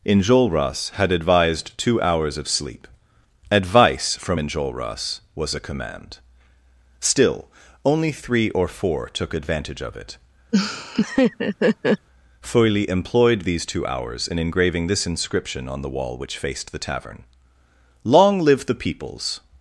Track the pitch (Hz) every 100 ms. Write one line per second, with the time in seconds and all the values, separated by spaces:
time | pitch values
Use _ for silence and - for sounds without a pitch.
0 | - 101 95 127 120 80 67 65 - -
1 | 95 90 82 90 82 80 - - - 117
2 | 87 85 78 71 69 - 69 55 - -
3 | _ _ _ _ - 104 90 117 107 65
4 | - - - 85 73 80 69 62 58 53
5 | - - _ - 76 76 - 71 57 -
6 | - - _ _ _ _ _ _ _ _
7 | - - 107 55 - _ - _ 139 156
8 | 160 139 - 120 110 92 90 - 95 73
9 | 58 - 85 82 76 78 76 69 62 -
10 | 50 - _ _ _ 208 208 - - -
11 | - - 247 - - - 170 - 135 220
12 | _ _ _ _ - 120 113 101 101 92
13 | - 120 120 113 87 85 - 90 - 64
14 | 60 60 - 85 82 92 90 87 85 98
15 | 87 82 - 98 - 67 64 67 67 65
16 | 64 62 67 - 71 65 - - - 64
17 | - - - _ _ _ _ _ _ _
18 | 104 151 202 196 151 135 - 117 90 69
19 | 69 - - - _ _